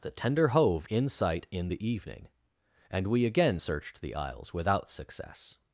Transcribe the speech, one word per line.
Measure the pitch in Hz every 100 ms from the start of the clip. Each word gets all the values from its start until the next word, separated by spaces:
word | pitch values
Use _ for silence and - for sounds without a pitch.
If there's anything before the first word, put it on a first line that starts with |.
The | -
tender | - 120 147 156
hove | 139 123 82 80
in | 107 135
sight | - 92 82 -
in | 92 87
the | 87
evening, | 110 110 - 53 - _ _ _ _ _ _
and | 95 95
we | 120 117
again | 120 160 87
searched | - 73 - -
the | 71
isles | 71 69 - -
without | - 85 98 -
success. | - - - - - - - _